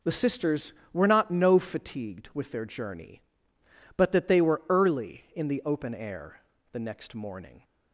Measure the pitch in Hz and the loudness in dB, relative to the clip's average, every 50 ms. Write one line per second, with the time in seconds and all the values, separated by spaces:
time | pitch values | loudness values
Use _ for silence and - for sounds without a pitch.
0 | _ 175 160 - - 240 - - - 165 151 147 - - _ _ _ _ - 170 | _ -4 -2 0 0 0 0 0 0 0 0 -2 -4 -12 _ _ _ _ 0 2
1 | 190 202 214 214 - - 175 175 180 185 185 185 - - - 160 _ - - 139 | 4 4 4 4 4 2 0 4 6 6 6 6 4 0 -8 -8 _ -8 -8 -8
2 | 117 107 90 90 - - _ 143 131 - - 117 113 110 - - 117 101 92 82 | -8 -8 -10 -12 -18 -10 _ -8 -8 -6 -6 -8 -8 -8 -8 -8 -8 -8 -8 -12
3 | 82 - - _ _ _ _ _ _ _ _ _ _ _ _ - - - - - | -14 -18 -20 _ _ _ _ _ _ _ _ _ _ _ _ -20 -20 -14 0 0
4 | 185 180 - 190 185 - 185 180 170 160 156 147 - - 185 185 196 185 151 127 | 2 4 4 0 2 4 4 4 6 4 2 0 0 0 2 4 4 2 2 0
5 | 110 87 - - _ _ _ 170 156 143 143 135 - 151 147 143 - 120 117 90 | -6 -8 -12 -18 _ _ _ -4 -2 -2 -2 -2 -2 -2 -4 -2 -4 -8 -8 -8
6 | 113 104 98 82 73 78 - - _ _ _ _ _ _ - 123 113 113 107 _ | -8 -8 -8 -10 -12 -14 -18 -20 _ _ _ _ _ _ -10 -8 -8 -8 -10 _
7 | - - - 110 107 101 92 92 87 - - - _ _ _ _ _ _ | -14 -14 -12 -10 -10 -10 -10 -12 -14 -16 -20 -20 _ _ _ _ _ _